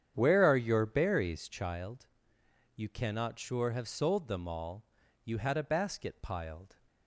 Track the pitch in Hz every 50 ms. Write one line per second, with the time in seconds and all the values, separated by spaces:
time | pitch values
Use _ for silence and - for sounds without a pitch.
0 | _ _ _ 107 117 147 180 202 190 160 139 131 117 113 113 110 110 107 - 151
1 | 165 202 208 147 98 87 85 - - - - - 98 87 87 87 90 101 123 135
2 | - _ _ _ _ _ _ _ _ _ _ _ _ _ _ - 110 104 _ -
3 | 127 107 107 113 117 117 113 - - - 127 120 120 120 117 127 117 - - -
4 | 143 160 196 208 160 110 104 90 87 85 82 80 82 85 90 107 _ _ _ _
5 | _ _ _ _ _ 110 113 104 101 135 143 156 147 _ 156 170 202 196 - -
6 | - 98 - _ - - 95 87 82 80 78 82 95 98 - _ _ _ _ _
7 | _